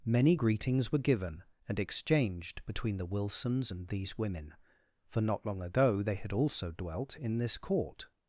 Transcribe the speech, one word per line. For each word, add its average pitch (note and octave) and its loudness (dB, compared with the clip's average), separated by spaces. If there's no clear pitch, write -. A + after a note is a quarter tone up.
Many B2 6
greetings B2 2
were D3+ 2
given F#2 0
and G#2+ -2
exchanged G2+ 0
between G#2+ -2
the F2+ -4
Wilsons G#2 0
and F2+ -8
these F#2+ -2
women, F2 -6
for - 0
not G#2+ 0
long G2 -6
ago G2+ 2
they G2+ 0
had G2 -6
also G#2+ 2
dwelt F2+ -6
in A#2 -2
this A#2+ 0
court. - -4